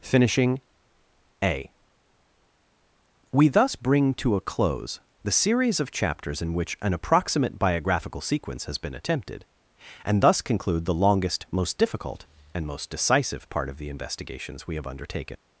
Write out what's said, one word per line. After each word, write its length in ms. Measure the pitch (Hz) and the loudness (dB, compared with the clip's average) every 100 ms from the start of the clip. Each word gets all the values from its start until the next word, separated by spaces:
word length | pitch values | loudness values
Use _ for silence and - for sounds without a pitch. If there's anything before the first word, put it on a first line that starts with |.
Finishing 600 | - 127 123 - 127 131 _ _ _ _ _ _ _ _ | 4 4 6 4 2 0 _ _ _ _ _ _ _ _
a 280 | 98 69 67 _ _ _ _ _ _ _ _ _ _ _ _ _ _ _ _ | -2 0 -8 _ _ _ _ _ _ _ _ _ _ _ _ _ _ _ _
We 160 | 131 151 | 6 6
thus 280 | 190 262 | 6 4
bring 400 | - 120 143 139 | 0 2 4 4
to 200 | 131 127 | 2 0
a 60 | 101 | 0
close 580 | - - 95 64 57 - _ _ | -2 0 0 0 -6 -12 _ _
the 80 | 104 | -2
series 480 | - 196 240 247 196 | 0 2 2 2 0
of 120 | 135 | -2
chapters 500 | - 92 73 - 73 | -2 -2 -2 -6 -4
in 140 | 82 | -2
which 200 | 85 85 - | -2 -2 -2
an 120 | 104 | -2
approximate 680 | 87 - 165 180 156 131 - | -2 2 2 2 0 0 0
biographical 640 | 95 85 78 87 - 73 | 0 2 0 0 -2 -8
sequence 440 | - - - 64 | -4 -4 -4 -10
has 140 | - 73 | -8 -8
been 160 | 73 | -8
attempted, 500 | 64 - 156 - 50 - _ _ _ - - | -8 -4 -4 -4 -14 -16 _ _ _ -20 -10
and 180 | - 104 | 0 4
thus 200 | 135 185 | 6 4
conclude 440 | - 107 - 85 | 0 -2 0 0
the 100 | 85 | 0
longest, 500 | 82 98 98 90 - - | 2 4 4 0 -4 -4
most 260 | 92 87 - | -2 -2 0
difficult, 480 | 226 - - 50 - - - | -2 -2 -8 -10 -16 -20 -10
and 100 | 90 | -6
most 240 | 76 71 - | -6 -8 -8
decisive 580 | 78 - 135 135 65 - | -4 2 2 0 -8 -6
part 200 | - 67 | -4 -4
of 80 | 69 | -6
the 120 | 73 | -8
investigations 760 | 71 65 - - 65 - 67 | -8 -10 -10 -10 -10 -10 -10
we 100 | - | -6
have 120 | 78 67 | -6 -6
undertaken. 480 | 67 71 - - - _ _ | -10 -8 -8 -8 -14 _ _